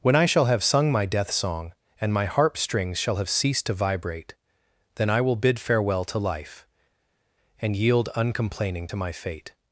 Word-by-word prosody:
When 130 -1 +5
I 160 +3 +7
shall 165 -3 +5
have 120 -5 +2
sung 145 +1 +4
my 105 -7 +2
death 100 +1 -2
song, 85 -3 -2 0.3
and 110 -1 -1
my 100 -1 +1
harp 145 +8 +2
strings 90 -6 -1
shall 115 0 0
have 100 -2 -3
ceased 140 +5 +2
to 115 - -1
vibrate, 90 -4 -4 0.6
then 105 -1 0
I 110 +3 +3
will 125 0 +2
bid 125 +2 +2
farewell 100 -6 +1
to 110 - -5
life, 90 -8 -5 1.0
and 105 -2 -2
yield 120 +2 +3
uncomplaining 105 -7 -3
to 90 - -9
my 90 -3 -4
fate." 80 -1 -10
105 Hz, 185 wpm, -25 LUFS, 95-120 Hz, 1.0 s, I